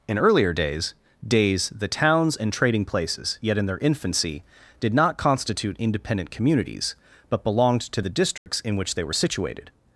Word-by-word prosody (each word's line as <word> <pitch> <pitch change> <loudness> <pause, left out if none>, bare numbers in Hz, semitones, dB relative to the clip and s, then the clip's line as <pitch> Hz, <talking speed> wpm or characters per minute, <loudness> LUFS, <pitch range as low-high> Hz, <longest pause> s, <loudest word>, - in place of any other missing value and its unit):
In - - -1
earlier 85 - +5
days 75 +3 -2 0.3
days 100 -6 +3
the 105 -2 -4
towns 155 +3 +3
and 110 -3 -2
trading 110 -1 +1
places, 85 -4 -2
yet 110 -1 0
in 105 - +1
their 95 -1 -3
infancy, 90 - 0 0.4
did 115 0 -1
not 155 +4 +4
constitute 115 -8 0
independent 110 -5 -3
communities, - - 0 0.3
but - - -2
belonged 120 +2 +3
to 115 - -4
the 95 -3 -2
districts 185 +1 -1
in 110 -4 -3
which 90 -2 -2
they 90 - -3
were 80 -1 -5
situated. - - -2
110 Hz, 170 wpm, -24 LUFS, 95-120 Hz, 0.4 s, earlier